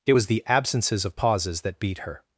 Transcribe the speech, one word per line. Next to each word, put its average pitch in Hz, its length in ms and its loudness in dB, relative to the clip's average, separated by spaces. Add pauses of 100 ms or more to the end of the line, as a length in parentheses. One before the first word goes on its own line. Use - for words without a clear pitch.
It 139 60 6
was 123 180 6
the 110 200 0
absences 123 600 0
of 92 100 -8
pauses 95 460 -2
that 95 180 -6
beat 95 220 -4
her. - 240 -14 (140)